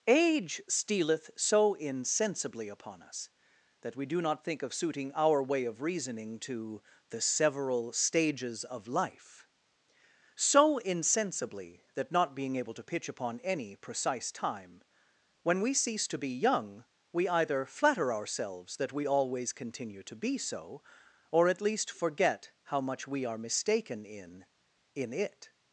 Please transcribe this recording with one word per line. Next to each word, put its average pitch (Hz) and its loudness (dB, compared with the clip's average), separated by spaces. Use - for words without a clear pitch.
Age 294 4
stealeth 160 2
so 214 6
insensibly 131 -2
upon 101 -14
us, - -14
that 117 -8
we 135 -4
do 165 0
not 156 -2
think 160 -4
of 127 -6
suiting 139 -2
our 156 6
way 131 0
of 113 -4
Reasoning 123 -4
to 110 -6
the 113 -6
several 135 2
Stages 131 0
of 113 -10
Life; - -4
so 294 6
insensibly 160 -2
that 135 -4
not 170 2
being 131 -4
able 117 -4
to 117 -12
pitch - -4
upon 120 -6
any 143 -4
precise - -4
Time, 98 -8
when 175 2
we 240 0
cease 226 -2
to 160 -4
be 135 -4
young, 127 0
we 175 0
either 156 2
flatter 190 2
ourselves 101 -6
that 131 -2
we 147 -2
always 131 2
continue 110 -10
to - -14
be 240 -2
so, 98 -8
or 170 6
at 180 2
least 208 -2
forget 156 0
how 143 -2
much 131 -4
we 135 -4
are 113 -4
mistaken 117 -2
in 98 -16
in 123 -4
it. - -6